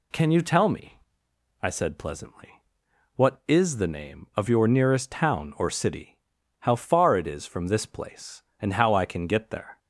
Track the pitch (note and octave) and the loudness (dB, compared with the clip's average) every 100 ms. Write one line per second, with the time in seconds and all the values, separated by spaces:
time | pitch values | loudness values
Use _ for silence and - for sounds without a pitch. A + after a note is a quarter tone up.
0 | _ - D#3+ E3+ E3+ E3 G3+ A2 - _ | _ 0 2 2 4 2 2 -2 -8 _
1 | _ _ _ _ _ _ F#2 - E2+ D2+ | _ _ _ _ _ _ -6 -4 -6 -4
2 | D#2+ D2+ - - - - _ _ _ _ | -10 -10 -14 -20 -20 -20 _ _ _ _
3 | _ - C3 C3+ - D#3+ F#3 B2 F2+ D2+ | _ 2 2 2 2 2 2 0 -4 -4
4 | D2 - - - G#2+ A#2 A2+ C3 C3 C3 | -12 -16 -6 -4 2 2 4 4 4 0
5 | - - D#3 F#2+ D2 - E2+ - F3 E2 | -4 -2 -2 -2 -6 -6 -4 -2 -4 -4
6 | - _ _ _ _ _ - A#2+ - E3+ | -14 _ _ _ _ _ -2 -2 0 2
7 | F3 G2+ E2 D2 - F#2 F2 G#2+ - - | 4 2 -2 -8 -10 -8 -2 -2 -4 -12
8 | - - - - _ _ G#2 G2 A#2 G2+ | -14 -14 -20 -20 _ _ -4 0 2 2
9 | F#2 F#2 E2+ A2 - D#2+ - - | 0 -4 -2 -2 -2 -14 -14 -20